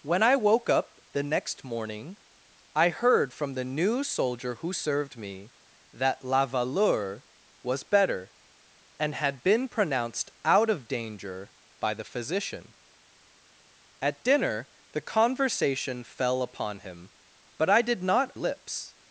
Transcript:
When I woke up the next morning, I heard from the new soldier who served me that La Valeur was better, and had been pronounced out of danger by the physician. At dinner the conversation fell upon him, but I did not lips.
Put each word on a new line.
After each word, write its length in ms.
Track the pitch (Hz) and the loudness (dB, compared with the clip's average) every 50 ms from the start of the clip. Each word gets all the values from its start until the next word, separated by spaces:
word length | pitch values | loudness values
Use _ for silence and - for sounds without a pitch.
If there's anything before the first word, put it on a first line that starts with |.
| - | 0
When 200 | 139 170 190 214 | 0 2 4 6
I 120 | 240 269 | 4 4
woke 320 | 269 214 208 220 240 - | 4 6 4 4 4 4
up 320 | - 139 151 - - _ - _ _ | 4 4 4 2 -2 _ -20 _ _
the 100 | - 143 | -4 -4
next 420 | 143 143 151 170 - - - - - | -2 0 -2 -2 -2 -4 -10 -8 -8
morning, 540 | 131 120 117 110 107 107 107 117 160 202 _ _ _ _ _ _ _ _ _ _ _ _ | -6 -4 -4 -4 -4 -6 -8 -10 -12 -14 _ _ _ _ _ _ _ _ _ _ _ _
I 140 | 151 170 175 | 2 2 2
heard 440 | 156 - 233 247 240 196 147 131 - | 2 2 2 4 4 4 2 0 -2
from 200 | - 151 139 131 | -6 -6 -4 -4
the 100 | 131 127 | -4 -4
new 400 | 127 131 147 175 208 233 262 285 | -4 -2 0 0 0 0 0 -2
soldier 520 | - - - 139 123 123 120 - 123 120 | -4 -2 0 0 0 -2 -2 -6 -6 -6
who 180 | - - 175 185 | -4 -6 -6 -6
served 420 | - - 151 143 147 147 139 - | -2 -2 0 0 0 -2 -4 -8
me 360 | 120 107 98 98 95 101 110 _ _ _ _ _ _ - _ - | -10 -10 -8 -10 -10 -14 -18 _ _ _ _ _ _ -20 _ -6
that 300 | 117 131 135 - - - | -2 0 0 0 -2 -4
La 240 | 127 131 135 139 | 0 2 2 2
Valeur 760 | 123 127 127 123 127 135 180 214 196 139 110 101 95 98 123 - _ _ _ _ _ _ _ | 2 0 -2 -2 0 0 2 2 2 2 2 0 -4 -6 -10 -14 _ _ _ _ _ _ _
was 220 | - 123 131 139 - | -4 -4 -4 -4 -2
better, 500 | _ 208 202 196 156 107 92 92 - _ _ _ _ _ _ _ _ _ _ _ _ _ - | _ 4 4 4 2 0 -4 -6 -12 _ _ _ _ _ _ _ _ _ _ _ _ _ -4
and 140 | 156 151 143 | -4 -4 -2
had 300 | - 151 139 139 127 _ | -2 -2 -2 -2 0 _
been 240 | 180 208 233 262 | 2 2 2 0
pronounced 640 | 247 - - 196 156 139 127 120 120 113 - - - - - - | -4 -2 -2 0 0 0 -2 -2 -2 -6 -8 -8 -10 -12 -4 2
out 280 | 151 175 202 226 220 | 4 4 4 4 4
of 160 | 208 147 120 | 0 -2 -2
danger 680 | - 131 120 117 113 107 98 101 95 92 92 98 - _ _ _ _ _ _ | -6 -4 -4 -4 -6 -8 -8 -8 -8 -8 -8 -10 -14 _ _ _ _ _ _
by 140 | - 107 110 | -2 -2 -2
the 100 | 104 107 | -4 -8
physician. 720 | - - 123 117 120 170 202 - - - 90 85 - - _ _ _ _ _ _ _ _ _ - - _ - _ _ _ _ _ _ _ _ _ _ _ _ | -8 -6 -8 -6 -2 -4 -4 -4 -4 -8 -10 -12 -16 -20 _ _ _ _ _ _ _ _ _ -20 -20 _ -20 _ _ _ _ _ _ _ _ _ _ _ _
At 220 | 139 143 143 - _ | -4 -4 -4 -2 _
dinner 460 | 233 277 285 196 131 110 107 131 _ _ _ _ _ - | 2 2 2 2 -2 -2 -4 -8 _ _ _ _ _ -6
the 80 | 151 | -6
conversation 1040 | - - - 220 220 240 262 247 269 262 - - 165 143 135 - - 139 127 123 117 | -6 0 2 2 2 2 2 0 -2 -2 0 0 0 0 0 -2 -4 -6 -8 -8 -10
fell 380 | - - - 131 123 127 131 | -14 -4 -2 0 0 2 0
upon 380 | 127 123 - - 120 107 101 95 | -2 -4 -4 -6 -6 -6 -6 -8
him, 320 | - 95 87 85 87 98 _ _ _ _ _ _ _ _ _ - | -12 -14 -14 -14 -16 -20 _ _ _ _ _ _ _ _ _ -2
but 100 | 156 165 | 2 4
I 140 | 196 233 233 | 4 4 4
did 180 | 233 240 190 | 2 -2 -2
not 300 | 180 185 190 240 269 - - | 0 2 2 2 0 -2 -6
lips. 640 | 107 147 170 - - _ - - - - - - _ _ _ | -4 -4 -4 -4 -4 _ -12 -10 -10 -10 -14 -18 _ _ _